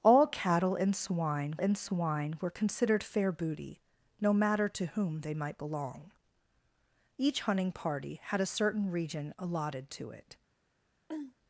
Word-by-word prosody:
All 255 +7 +11
cattle 185 - +2
and 190 +2 +2
swine 160 -6 -2
and 195 +2 +2
swine 160 -6 -2
were 180 - -1
considered 215 +2 +2
fair 195 -3 +1
booty, 160 - -6 0.4
no 205 -1 +4
matter 210 0 +4
to 185 -2 -3
whom 170 -5 -2
they 150 0 -5
might 150 -1 -5
belong. 150 +3 -7 1.1
Each 285 +3 +2
hunting 190 -4 +1
party 155 -2 -5
had 200 -1 -2
a 190 - +2
certain 210 -1 +1
region 155 -3 -4
allotted 150 -7 -4
to - - -9
it. - - -17
180 Hz, 140 wpm, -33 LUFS, 155-205 Hz, 1.1 s, All